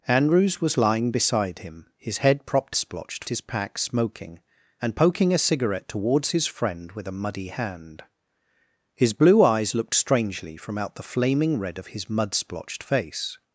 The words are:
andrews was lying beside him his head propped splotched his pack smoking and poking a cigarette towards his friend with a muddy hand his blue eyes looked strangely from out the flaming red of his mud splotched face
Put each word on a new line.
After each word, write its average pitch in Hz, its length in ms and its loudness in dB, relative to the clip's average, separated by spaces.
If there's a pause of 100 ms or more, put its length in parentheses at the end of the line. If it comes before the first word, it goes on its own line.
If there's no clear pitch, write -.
andrews 156 520 4
was 156 200 0
lying 113 320 2
beside 107 480 0
him 82 360 -16
his - 240 -8
head 139 260 2
propped - 300 -2
splotched - 520 -8
his 120 120 -4
pack - 380 -6
smoking 98 600 -4 (400)
and 113 160 -4
poking 180 380 2
a 170 60 2
cigarette 117 500 -2
towards 120 420 0
his 165 140 -2
friend 87 460 -4
with 98 160 -10
a 95 100 -8
muddy 101 300 -6
hand 85 560 -8 (920)
his 113 220 2
blue 185 260 8
eyes 110 320 4
looked 113 220 -2
strangely 95 600 0
from 104 200 -8
out 104 180 -6
the - 80 -14
flaming 135 560 2
red 90 200 -4
of 92 80 -12
his - 220 -10
mud 110 260 -2
splotched - 480 -8
face - 560 -4 (160)